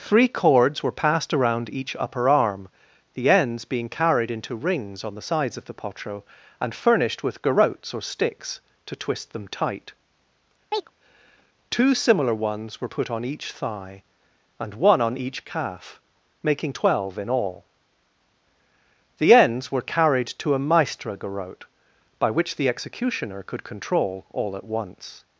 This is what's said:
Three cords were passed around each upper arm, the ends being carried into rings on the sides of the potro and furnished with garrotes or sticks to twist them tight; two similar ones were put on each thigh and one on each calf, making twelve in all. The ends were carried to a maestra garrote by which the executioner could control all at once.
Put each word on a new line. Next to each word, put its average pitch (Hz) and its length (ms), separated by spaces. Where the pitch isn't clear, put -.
Three 233 260
cords 147 540
were 131 100
passed 156 400
around 117 380
each 131 260
upper 123 320
arm, 107 400
the 127 160
ends 131 360
being 117 220
carried 123 440
into 117 240
rings 113 480
on 107 100
the 104 80
sides 151 360
of - 80
the 117 100
potro 104 480
and 120 160
furnished 180 480
with 127 180
garrotes 135 520
or 117 80
sticks - 580
to - 80
twist - 360
them 104 160
tight; - 460
two 262 240
similar 143 400
ones 107 440
were 123 80
put 123 240
on 117 140
each 143 300
thigh 98 500
and 107 140
one 151 260
on 117 160
each 131 300
calf, 113 560
making 151 300
twelve 101 440
in 104 120
all. 98 360
The 175 140
ends 131 380
were 131 100
carried 143 460
to 147 140
a 135 60
maestra 139 560
garrote 98 480
by 120 100
which 147 280
the 135 100
executioner 120 720
could - 220
control 101 680
all 104 260
at 104 80
once. 110 580